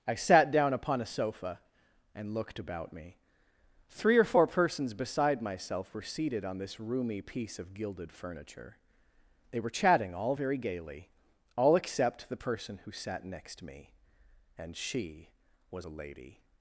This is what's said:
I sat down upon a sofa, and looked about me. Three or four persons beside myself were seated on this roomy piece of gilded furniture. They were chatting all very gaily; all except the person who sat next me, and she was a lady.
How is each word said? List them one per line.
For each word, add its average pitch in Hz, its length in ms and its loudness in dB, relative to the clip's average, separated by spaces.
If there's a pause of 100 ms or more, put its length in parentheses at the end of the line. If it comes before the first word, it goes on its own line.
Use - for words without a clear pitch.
I 113 80 0
sat 156 360 8
down 143 220 4
upon 127 280 0
a 110 40 -2
sofa, 107 540 -4 (540)
and 107 200 -8
looked 110 260 -4
about 85 320 -8
me. 82 260 -16 (720)
Three 226 280 4
or 226 60 8
four 175 240 6
persons 151 460 0
beside 131 480 2
myself 95 520 -4
were 110 80 -6
seated 123 440 -4
on 95 120 -4
this 98 220 -8
roomy 113 420 -2
piece - 380 -8
of 92 140 -12
gilded 95 380 -6
furniture. 73 680 -12 (760)
They 120 80 -2
were 113 100 -2
chatting 120 440 4
all 110 220 0
very 139 240 0
gaily; 85 520 -6 (480)
all 139 180 8
except - 540 0
the 123 80 -6
person 107 480 -6
who 104 60 -10
sat - 340 -8
next 90 360 -12
me, 71 320 -16 (640)
and 82 200 -10
she 85 520 -6 (420)
was 90 140 -10
a 87 60 -12
lady. 73 520 -14 (200)